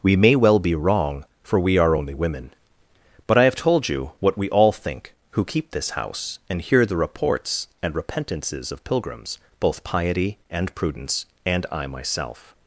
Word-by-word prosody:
We 95 0 +6
may 110 +7 +8
well 110 -5 +7
be 90 -4 0
wrong, 75 -4 0 0.2
for - - +1
we 95 +1 +3
are 80 -2 +5
only 70 -3 -2
women, 75 -5 -5 0.7
but 110 - +5
I 125 - +9
have 130 0 +5
told 165 -6 +2
you 65 -1 -4
what 100 +1 +2
we 100 -1 -2
all 105 +2 +7
think - - -9 0.2
who - - 0
keep 160 0 -4
this - - -3
house - - -6
and 90 -3 -3
hear 125 +6 +5
the 95 -5 -4
reports 80 - -1
and - - -4
repentances 60 - -5
of - - -11
pilgrims, - - -5 0.2
both - - -1
Piety 90 +3 -2
and 90 +2 -4
Prudence 70 - -3 0.2
and 90 0 0
I 75 -4 -5
myself. 65 -1 -6
95 Hz, 180 wpm, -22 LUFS, 80-105 Hz, 0.7 s, I